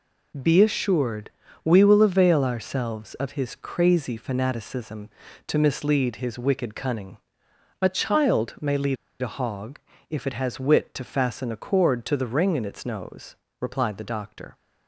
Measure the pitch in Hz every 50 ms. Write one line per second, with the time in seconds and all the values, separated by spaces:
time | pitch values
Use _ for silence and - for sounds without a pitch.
0 | _ _ _ _ _ _ - 143 127 160 165 180 208 214 - - - - 190 160
1 | 135 117 110 107 104 - _ _ _ - - _ _ 160 165 190 202 202 208 208
2 | 214 202 175 190 185 180 170 147 135 127 120 113 - - - 135 120 117 113 107
3 | 107 - - - 143 131 - 147 131 120 - _ - - - - 175 180 180 165
4 | - - 117 110 _ - 127 127 131 131 123 117 - - - 127 113 - 113 107
5 | 104 - _ _ - - - - _ - - 151 151 147 139 - - 147 147 143
6 | 131 123 110 - 127 123 113 - 120 139 131 - 127 107 107 - - 131 120 110
7 | 98 95 107 - _ _ _ _ _ _ _ _ _ _ _ _ 185 190 - -
8 | - - 311 311 302 247 147 113 113 - - - 151 143 143 139 139 143 135 -
9 | _ _ _ _ 127 117 - - 127 117 104 98 101 120 143 - _ _ - _
10 | _ _ - 139 - 135 104 110 131 127 - - 131 135 151 127 - _ _ -
11 | 127 - - 139 131 123 - - 135 120 113 - - - 202 190 180 151 127 120
12 | 113 - 151 127 127 113 117 143 180 196 175 131 107 101 - - - 123 113 101
13 | 92 - - - - - - _ _ _ _ _ - 120 - 139 127 110 104 104
14 | 107 - 120 107 101 - _ - - - - _ _ _ _ _ _